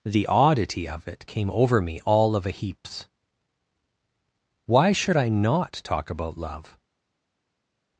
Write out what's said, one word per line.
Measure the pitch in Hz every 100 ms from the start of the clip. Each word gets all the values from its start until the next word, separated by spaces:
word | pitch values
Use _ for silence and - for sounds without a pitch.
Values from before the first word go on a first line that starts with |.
The | 107 104 98
oddity | 104 143 139 90 - 80
of | 78 -
it | - -
came | 110 98
over | 107 127 117
me | 85 80
all | - 107 110
of | 107
a | 92
heaps." | - 101 90 - - - _ _ _ _ _ _ _ _ _ _ _ _ _ _ _ -
"Why | 120 185
should | 196 - 156
I | 120
not | 107 104 160 - -
talk | - 80 -
about | 82 82 82
love?" | 78 73 78 _ _ _ _ _ _ _ _ _ _ _ _